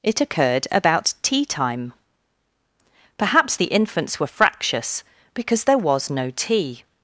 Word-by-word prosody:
It 220 0 0
occurred 135 - +1
about 165 -4 +3
tea 275 +2 +2
time. 125 - -4 1.3
Perhaps 325 -1 +3
the 180 - -1
infants 215 +2 0
were - - -4
fractious - - +1 0.3
because 235 -2 -2
there 275 0 +5
was 140 - 0
no 130 -2 -3
tea. 140 - -2
175 Hz, 130 wpm, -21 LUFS, -, 1.3 s, there